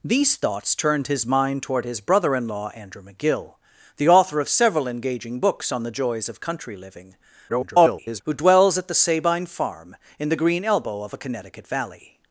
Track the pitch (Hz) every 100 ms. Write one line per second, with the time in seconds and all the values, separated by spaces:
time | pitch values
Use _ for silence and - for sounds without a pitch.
0 | 147 262 285 - 117 101 - - 151 151
1 | 135 143 117 135 135 139 - 131 120 110
2 | - 196 170 131 117 104 104 117 101 101
3 | 95 95 151 123 78 _ _ _ - -
4 | 147 180 180 151 143 - 233 165 127 120
5 | 127 123 117 123 190 - - 127 117 117
6 | 127 113 110 107 - 170 - 98 95 90
7 | 95 _ _ - - 120 120 107 165 95
8 | - 110 - 147 170 185 196 175 180 170
9 | - 160 165 170 180 - 131 82 85 -
10 | _ - 147 156 165 175 208 202 117 104
11 | 104 - 131 113 95 - 98 135 113 87
12 | - _ _